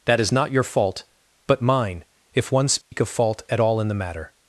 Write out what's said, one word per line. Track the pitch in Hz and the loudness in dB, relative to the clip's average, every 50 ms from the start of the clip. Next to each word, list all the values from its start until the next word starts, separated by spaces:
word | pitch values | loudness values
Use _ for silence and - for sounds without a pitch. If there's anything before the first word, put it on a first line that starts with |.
| _ | _
That | 117 120 113 | 2 2 2
is | 113 92 | 2 0
not | 123 131 143 - | 0 0 0 0
your | 135 131 123 | 0 -2 -2
fault | - - 131 104 95 95 - - _ _ _ _ _ _ _ _ | 0 0 0 0 0 -2 -8 -16 _ _ _ _ _ _ _ _
but | - 139 - 120 | 0 0 2 2
mine | 123 135 131 117 98 90 80 - _ _ _ _ _ _ | 0 2 2 0 -4 -6 -10 -14 _ _ _ _ _ _
if | 131 117 - | -2 0 2
one | 131 131 139 | 0 2 2
speak | 139 - - _ _ - - | 2 0 -2 _ _ -4 -4
of | 120 - | -4 -2
fault | - - 120 110 110 - - - | 0 0 0 0 0 -4 -6 -4
at | 123 113 | 0 2
all | 113 110 113 110 | 2 2 2 0
in | 107 | 0
the | 107 104 | -2 -2
matter. | 101 95 90 82 82 78 - _ _ _ | -2 -4 -6 -8 -10 -12 -14 _ _ _